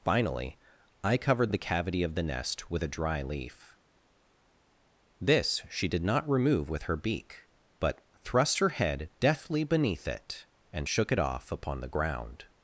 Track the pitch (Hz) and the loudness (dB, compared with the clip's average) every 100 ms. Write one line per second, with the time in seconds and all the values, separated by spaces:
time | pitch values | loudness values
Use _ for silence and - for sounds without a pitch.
0 | - 107 104 65 64 - _ _ _ _ | 4 2 2 -2 -6 -10 _ _ _ _
1 | 98 127 - 123 117 101 - 87 87 90 | 0 0 2 2 2 0 0 0 2 2
2 | 85 80 80 64 - - - 82 76 69 | 2 0 -2 -2 -4 -6 -4 -2 -2 -2
3 | 80 78 67 73 64 - - - _ _ | -2 -2 -2 -4 -6 -14 -20 -20 _ _
4 | _ _ _ _ _ _ _ _ _ _ | _ _ _ _ _ _ _ _ _ _
5 | _ _ 90 147 - - - - 90 87 | _ _ 4 4 4 -2 -4 -4 0 0
6 | 90 127 156 135 131 113 73 78 - 80 | 2 0 2 2 4 2 0 -4 -2 -2
7 | 107 90 - - _ _ _ _ 76 - | -2 -4 -8 -20 _ _ _ _ -2 -2
8 | _ _ - 120 151 - 190 - 87 71 | _ _ 0 2 4 2 0 2 -2 0
9 | 78 _ 131 156 - 151 156 160 135 82 | -6 _ 2 2 -2 -2 2 2 2 0
10 | - 60 - - - _ _ - 69 - | -4 -8 -10 -14 -14 _ _ -6 -2 0
11 | 107 110 69 64 - - - 67 64 76 | 2 2 0 -2 -6 -6 -6 -6 -4 0
12 | 78 65 57 - - _ | 0 -2 -8 -14 -20 _